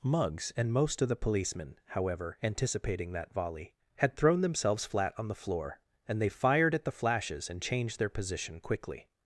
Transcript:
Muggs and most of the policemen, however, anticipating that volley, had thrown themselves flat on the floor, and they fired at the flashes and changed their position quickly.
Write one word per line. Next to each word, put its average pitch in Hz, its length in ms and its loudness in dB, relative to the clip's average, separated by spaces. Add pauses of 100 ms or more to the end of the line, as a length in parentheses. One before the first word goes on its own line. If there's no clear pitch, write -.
Muggs 127 540 0
and 117 160 0
most 143 280 2
of 127 80 2
the 120 60 2
policemen, 90 640 0 (100)
however, 87 540 -2
anticipating 101 680 -2
that 87 220 -8
volley, 85 420 -6 (220)
had - 180 2
thrown 170 260 6
themselves 139 440 2
flat 98 320 0
on 110 100 -4
the 104 80 -4
floor, 80 440 -4 (280)
and 110 140 0
they 107 80 4
fired 151 440 4
at 160 120 -4
the 135 60 0
flashes 113 580 -2
and 90 120 -6
changed 120 380 -2
their 107 100 2
position 90 500 -4
quickly. - 480 -6 (180)